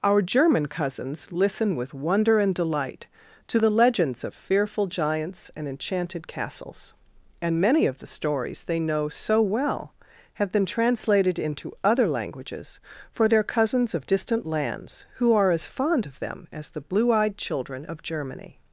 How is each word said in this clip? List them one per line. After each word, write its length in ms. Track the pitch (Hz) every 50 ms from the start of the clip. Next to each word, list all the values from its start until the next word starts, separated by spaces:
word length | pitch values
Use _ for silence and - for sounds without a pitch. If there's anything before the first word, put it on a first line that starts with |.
| -
Our 200 | 202 202 208 185
German 420 | 180 - 247 311 339 247 160 147
cousins 640 | 143 - - 156 139 - - 120 131 139 - - -
listen 440 | 180 175 190 202 - - 220 208 175
with 180 | 123 123 - -
wonder 460 | 135 139 160 185 208 214 226 226 214
and 160 | 202 196 180
delight 500 | 180 170 160 156 147 135 135 - _ - _ _ - - - - _ _
to 120 | - - 226
the 100 | 214 220
legends 540 | 208 214 233 254 233 - 170 135 123 - -
of 100 | 107 -
fearful 540 | - - - 190 196 208 202 - - 202
giants 640 | 180 - - 156 151 156 156 156 180 190 - - - -
and 120 | - 151
enchanted 600 | 143 135 139 - - 196 185 175 170 - 170 160
castles, 680 | - - 143 113 - - - - - - - - - - _ _ _ _ - - - _ _
and 220 | - 170 165 165
many 240 | 180 220 277 320 233
of 140 | 143 131 _
the 80 | -
stories 560 | - - - - 151 151 135 123 73 - - -
they 160 | - 165 165
know 300 | 160 156 156 151 151 151
so 340 | - - - - 220 220 220
well 500 | 190 196 240 285 277 160 - - - _ _ - _ - - - _ _
have 160 | - 208 185
been 140 | - 208 196
translated 720 | 180 - 233 226 240 247 - - 226 202 202 185 185 170
into 360 | - - 151 147 - - 156 - - -
other 240 | 202 233 247 233
languages 720 | 175 143 120 107 87 147 135 135 - - 80 - - - - _ - - - - - _
for 140 | - 220
their 160 | 214 220 220 208
cousins 500 | - - 233 220 220 - 247 247 226 -
of 140 | 151 -
distant 360 | - 190 190 - - 233 226 -
lands, 640 | 160 160 156 143 120 - 107 - - - - - _ -
who 160 | - 247 233 226
are 180 | 214 196 190
as 160 | 170 160 -
fond 400 | - - - 262 311 339 269 202
of 100 | 143 131
them 300 | - - - - - - -
as 200 | - 151 151 -
the 100 | _ 147
blue 300 | - _ 185 202 240 240
eyed 260 | 226 214 214 214 208
children 480 | - - - 175 139 123 - 135 131 151 175
of 120 | 165 156
Germany. 600 | - - 165 156 143 135 131 - - - - _ _ _